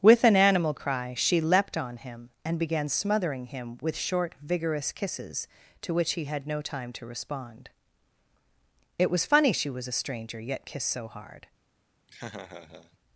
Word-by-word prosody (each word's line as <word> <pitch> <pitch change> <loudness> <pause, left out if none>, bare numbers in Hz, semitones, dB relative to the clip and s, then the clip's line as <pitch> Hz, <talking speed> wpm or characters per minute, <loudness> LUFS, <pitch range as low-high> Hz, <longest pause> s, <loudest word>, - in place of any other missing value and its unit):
With 230 +3 +10
an 230 -4 +9
animal 190 -5 +6
cry 125 -3 -4
she 165 +7 +3
leapt 185 +5 +3
on 120 -1 -4
him, 120 -1 -13
and 165 +1 -2
began 160 -2 -1
smothering 165 -7 0
him 120 -3 -9
with 160 0 -2
short, 180 -2 -1
vigorous 160 -2 -2
kisses, 200 - -5 0.4
to 170 - -3
which 170 0 +2
he 165 - -4
had 145 0 -5
no 150 0 -3
time 125 -5 -7
to 120 - -10
respond. 120 0 -8 1.3
It 180 +1 +3
was 180 -1 +2
funny 295 -4 +6
she 150 - 0
was 125 -2 -6
a 125 - 0
stranger, 115 -3 -7
yet 130 +4 -6
kissed 140 -6 -4
so 120 -3 -3
hard! 105 -1 -16
150 Hz, 160 wpm, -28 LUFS, 125-175 Hz, 1.3 s, With